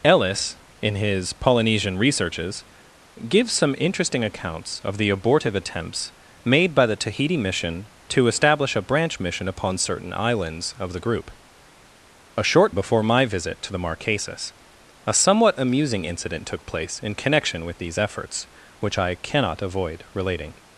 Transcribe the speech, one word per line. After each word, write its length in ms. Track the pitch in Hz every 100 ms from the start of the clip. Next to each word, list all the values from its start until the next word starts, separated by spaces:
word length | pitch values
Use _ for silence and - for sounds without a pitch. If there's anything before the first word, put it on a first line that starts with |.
Ellis, 540 | 143 175 95 98 - - - -
in 140 | 107
his 380 | 101 104 98 92
'Polynesian 640 | - 131 120 113 110 101 92
Researches', 640 | 127 139 87 - 85 - - - - - - - 113
gives 260 | 196 240
some 220 | - 151 131
interesting 460 | 156 - - 131
accounts 580 | 107 - 92 80 - -
of 140 | 101 101
the 140 | 104
abortive 420 | 95 113 147 120
attempts 580 | 98 - 87 85 - - - - -
made 300 | 117 139 185
by 140 | 139 120
the 100 | 104
''Tahiti 400 | 113 104 143 175
Mission'' 500 | 98 - 85 85 104 - -
to 180 | - 120
establish 480 | - 147 151 139
a 60 | 110
branch 380 | 95 143 165 -
Mission 280 | 90 - 95
upon 300 | - - 92
certain 340 | - 92 90
islands 640 | 90 113 117 82 80 - -
of 120 | 92
the 80 | 87
group. 320 | 117 107 - - - - - - - - - - -
A 80 | -
short 300 | - 160 208
before 300 | 98 - 113
my 200 | 107 123
visit 380 | 131 98 90 -
to 100 | -
the 60 | 92
Marquesas, 760 | 87 82 - 104 - - - - - - - - -
a 60 |
somewhat 440 | - - 208 226 -
amusing 480 | 131 127 151 104
incident 400 | 80 85 87 82
took 220 | - 95 -
place 320 | 82 80 -
in 160 | 107
connection 500 | 104 135 151 - 87
with 140 | 82 87
these 200 | 87 82
efforts, 500 | 104 - - - - - - -
which 180 | 104 -
I 160 | 90
cannot 480 | 90 - 147 107 78
avoid 400 | 95 95 85 85 -
relating. 460 | 101 92 85 76 - -